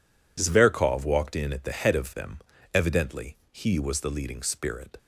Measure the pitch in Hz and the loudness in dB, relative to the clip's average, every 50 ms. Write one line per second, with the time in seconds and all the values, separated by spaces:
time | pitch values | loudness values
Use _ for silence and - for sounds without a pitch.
0 | _ _ _ _ _ _ _ - 104 85 82 107 117 113 - - 80 65 64 69 | _ _ _ _ _ _ _ -4 -4 4 6 8 8 8 6 4 2 2 2 0
1 | 69 76 73 76 73 - - - 73 71 69 65 - 69 - - - 110 82 71 | 0 2 2 2 0 0 -4 -4 -2 -2 -4 -4 -6 -8 -8 0 2 2 2 2
2 | 65 - - - 50 50 52 - - _ _ - - _ - 95 82 82 76 87 | -2 -4 -8 -10 -10 -10 -12 -16 -18 _ _ -20 -18 _ 0 2 2 4 2 2
3 | 78 65 - 64 55 - - _ _ _ _ - - 117 95 78 69 69 67 - | 0 0 -6 -10 -10 -12 -14 _ _ _ _ -4 0 0 0 2 0 -2 -4 -4
4 | - 69 71 73 69 62 62 62 - - - _ - 64 57 60 - - - - | -4 -4 -4 -4 -6 -6 -8 -8 -6 -8 -6 _ -6 -6 -6 -6 -12 -16 -20 -20
5 | _ | _